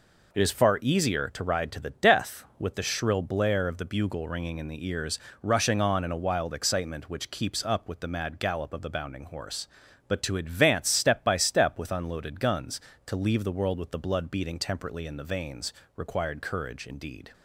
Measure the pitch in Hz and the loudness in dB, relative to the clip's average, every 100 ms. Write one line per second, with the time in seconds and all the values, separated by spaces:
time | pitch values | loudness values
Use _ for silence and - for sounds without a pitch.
0 | _ _ _ 101 95 - 113 101 120 185 | _ _ _ 2 2 6 6 6 2 2
1 | 147 78 69 - 90 85 82 76 73 - | 2 0 -2 -4 -2 0 -2 -6 -10 4
2 | 226 202 - - - - 98 - 87 - | 6 6 2 -14 -20 -6 -4 -2 -4 0
3 | 117 98 82 95 104 101 90 85 90 101 | 2 2 2 2 4 4 0 -2 -4 0
4 | 104 87 80 87 85 80 78 78 90 85 | 0 -2 -4 -4 -4 -4 -6 -6 -4 -2
5 | 78 - - - 104 113 - 107 101 95 | -2 -6 -10 -8 2 4 4 4 4 4
6 | 87 85 92 90 82 73 - 95 82 78 | 0 0 0 0 -2 -2 0 0 -2 -8
7 | 76 82 - - 104 - 110 110 - 85 | -8 -8 -8 -4 -4 -2 -2 -2 -2 -8
8 | 85 87 80 82 98 85 - 82 85 85 | -4 -4 -4 -2 -2 -2 -6 -6 -6 -6
9 | 71 65 71 78 52 - - - - - | -6 -12 -12 -12 -10 -10 -10 -18 -20 -20
10 | _ 101 - 95 82 85 156 95 - - | _ -2 0 -2 -2 4 6 6 2 2
11 | - 117 - 92 - 175 87 - 85 92 | 4 4 4 2 2 4 4 2 -4 -4
12 | 85 82 78 85 123 87 65 - - - | -2 -4 -6 -2 0 0 -4 -12 -14 -20
13 | - 92 101 110 101 90 95 90 82 82 | -6 0 2 2 0 0 0 0 -4 -6
14 | 90 92 85 98 82 85 - 90 90 85 | 0 -2 0 -4 -4 -4 -4 -4 -4 -8
15 | 80 73 76 95 78 64 - - - - | -8 -8 -4 -4 -4 -8 -10 -12 -18 -10
16 | 87 95 80 73 - 92 67 62 62 69 | -4 -2 -2 -4 -4 -4 -4 -8 -12 -10
17 | 76 55 - - | -10 -12 -18 -20